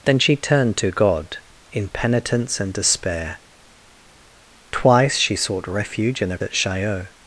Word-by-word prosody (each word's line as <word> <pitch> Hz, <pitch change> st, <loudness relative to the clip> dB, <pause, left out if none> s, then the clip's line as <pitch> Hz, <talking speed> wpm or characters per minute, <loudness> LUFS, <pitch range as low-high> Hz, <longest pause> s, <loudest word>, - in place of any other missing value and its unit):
Then 140 Hz, -1 st, +4 dB
she 150 Hz, +4 st, +5 dB
turned 135 Hz, -6 st, +1 dB
to 95 Hz, -, +1 dB
God, 90 Hz, -, 0 dB, 0.3 s
in 100 Hz, -, -5 dB
penitence 120 Hz, +3 st, -1 dB
and 95 Hz, -1 st, -5 dB
despair. 80 Hz, -4 st, 0 dB, 1.3 s
Twice 130 Hz, +2 st, +4 dB
she 105 Hz, -, +3 dB
sought 95 Hz, 0 st, -2 dB
refuge 110 Hz, +5 st, -3 dB
in 95 Hz, -, -2 dB
a 90 Hz, -, -6 dB
at -, -, -5 dB
Chaillot. 95 Hz, 0 st, -2 dB
105 Hz, 140 wpm, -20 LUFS, 95-125 Hz, 1.3 s, she